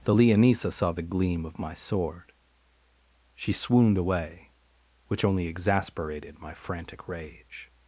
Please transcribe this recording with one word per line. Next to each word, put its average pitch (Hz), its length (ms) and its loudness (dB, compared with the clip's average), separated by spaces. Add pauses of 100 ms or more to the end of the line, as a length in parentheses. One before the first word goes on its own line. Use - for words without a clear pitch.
The 104 120 4
Leonisa 113 580 4
saw 87 220 -2
the 85 80 -6
gleam 87 440 -2
of 80 140 -12
my 78 140 -8
sword 85 580 -6 (1040)
she - 180 -4
swooned 117 440 4
away, 87 540 -4 (560)
which - 160 -2
only 95 240 0
exasperated 82 920 -4
my 80 140 -14
frantic - 540 -10
rage. - 640 -14 (160)